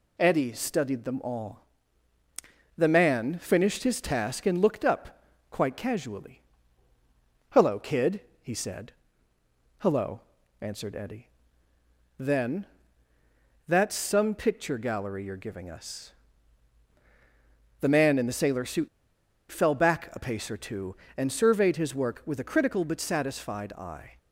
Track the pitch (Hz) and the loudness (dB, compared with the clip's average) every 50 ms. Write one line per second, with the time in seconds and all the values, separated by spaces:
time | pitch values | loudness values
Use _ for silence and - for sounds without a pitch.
0 | _ _ _ - 175 175 180 156 135 120 113 - - - - 170 143 127 135 120 | _ _ _ 4 4 4 6 4 0 0 -4 -6 -8 -2 0 0 0 0 -2 -4
1 | 110 127 127 131 - 123 123 117 110 101 - - _ _ _ _ _ _ _ _ | -4 -6 -6 -6 -6 -6 -6 -6 -8 -10 -12 -16 _ _ _ _ _ _ _ _
2 | _ _ _ _ _ _ _ - - - _ _ _ _ _ - 165 156 160 170 | _ _ _ _ _ _ _ -18 -18 -18 _ _ _ _ _ 2 4 6 6 6
3 | 180 156 131 117 110 135 175 170 - - 196 170 180 208 - - - 254 233 - | 6 6 4 2 0 -4 -4 -6 0 2 4 4 4 2 0 0 -2 -2 -2 -2
4 | - - 151 120 107 113 127 - - 202 180 180 190 214 - - - 262 170 - | -4 -2 -2 -2 -2 -4 -6 -2 -2 -2 2 4 2 2 2 2 2 2 2 0
5 | - - - _ _ _ _ _ _ _ - - 156 135 131 - - 254 247 190 | -4 -20 -20 _ _ _ _ _ _ _ -2 0 0 0 0 -4 -4 -4 -2 -2
6 | 131 123 104 98 - - 135 _ _ _ _ _ _ _ _ _ _ _ _ _ | -4 -8 -10 -12 -12 -16 -20 _ _ _ _ _ _ _ _ _ _ _ _ _
7 | _ _ _ _ _ _ _ _ _ _ - 277 170 131 101 101 - - 147 127 | _ _ _ _ _ _ _ _ _ _ 6 6 6 6 2 -2 -4 -2 0 2
8 | 123 165 196 202 - _ _ _ _ - 113 - - 107 90 - 104 - _ _ | 2 2 0 -2 -12 _ _ _ _ -10 -8 -6 -6 -8 -8 -10 -14 -16 _ _
9 | _ _ _ _ _ _ _ _ _ _ _ _ _ _ _ _ - 196 147 127 | _ _ _ _ _ _ _ _ _ _ _ _ _ _ _ _ 0 2 2 2
10 | 98 - 101 107 _ _ _ _ _ _ _ _ - 107 101 - 113 101 - - | 0 -2 -6 -12 _ _ _ _ _ _ _ _ -10 -10 -8 -8 -10 -10 -8 -8
11 | 104 95 107 107 113 _ _ _ _ _ _ _ _ _ _ _ _ _ _ _ | -10 -10 -12 -16 -18 _ _ _ _ _ _ _ _ _ _ _ _ _ _ _
12 | _ _ _ - 135 135 143 135 120 117 147 196 196 _ _ _ _ _ _ _ | _ _ _ -8 -2 0 0 0 0 -2 -4 -6 -8 _ _ _ _ _ _ _
13 | _ _ _ _ _ _ _ _ _ _ _ _ _ - 165 180 208 208 - - | _ _ _ _ _ _ _ _ _ _ _ _ _ 2 2 2 2 2 -2 -8
14 | - - - 202 214 220 208 - - - 185 - - - 143 113 110 123 110 101 | -4 2 2 2 2 2 -2 0 0 -2 -2 -2 -6 -6 -6 -2 -2 -2 -2 -2
15 | 98 101 98 98 98 98 98 95 - 110 - 87 90 87 82 85 - - - - | -2 -4 -6 -6 -6 -6 -8 -8 -10 -10 -10 -10 -12 -12 -14 -14 -14 -14 -14 -14
16 | - - _ _ _ _ _ _ _ _ _ _ _ _ _ _ _ _ _ _ | -16 -20 _ _ _ _ _ _ _ _ _ _ _ _ _ _ _ _ _ _
17 | _ _ _ _ _ _ _ _ _ _ _ _ _ _ _ _ - 139 147 151 | _ _ _ _ _ _ _ _ _ _ _ _ _ _ _ _ 2 4 6 6
18 | 156 151 143 135 120 120 127 - 165 143 135 127 127 - - 170 151 - _ _ | 6 6 4 4 0 0 0 0 0 0 2 0 -4 -2 -2 -4 -4 -4 _ _
19 | _ _ _ _ _ _ _ _ _ _ - - 185 156 147 123 170 165 165 160 | _ _ _ _ _ _ _ _ _ _ -2 2 2 2 4 4 4 4 4 2
20 | - - - - - 131 117 104 - - 113 101 - - 113 98 95 92 95 - | -6 -14 -14 -10 -6 -4 -4 -4 -6 -8 -10 -10 -8 -8 -8 -6 -6 -8 -10 -14
21 | - - - - 135 135 - - 226 226 226 202 202 185 151 156 165 139 131 135 | -20 -16 -6 -4 -4 -2 0 4 4 4 6 6 4 2 4 2 -2 -2 -2 -2
22 | 131 120 113 - - 165 147 120 123 - - 311 269 254 - 196 170 151 160 - | -2 -2 -4 -6 -8 -8 -6 -6 -6 0 0 2 2 2 0 -2 -2 -2 -4 -6
23 | - - 185 151 135 135 131 - - - 104 104 104 98 - - 92 87 78 71 | -2 -2 -2 -2 -2 -4 -6 -8 -10 -8 -8 -8 -8 -10 -12 -12 -12 -12 -12 -14
24 | - - - _ _ _ | -16 -20 -20 _ _ _